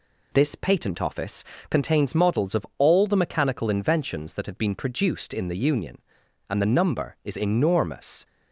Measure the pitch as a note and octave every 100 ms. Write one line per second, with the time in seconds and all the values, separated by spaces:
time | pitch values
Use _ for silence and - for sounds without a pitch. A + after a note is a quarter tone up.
0 | _ _ _ C3+ D3 - - G3 - F2
1 | F2+ - C#2+ - - - - D3+ C3+ D#3
2 | C#3 D#3+ F3+ A#2+ G2 A2 - _ C#3+ F3+
3 | G3+ G3 F3+ - C#3 - A2 G2+ G2+ E3
4 | - D#2+ D#2 - G2+ F#2 G#2+ G2 C3 -
5 | G3 A2 - A#2 F2+ F#2 C#3 C3 D2+ -
6 | _ _ _ _ _ G2+ G2+ C3 F#3 G2
7 | A#1+ - G2+ G2 G2+ A2 D3+ F3 F2+ C2+
8 | - - - _ _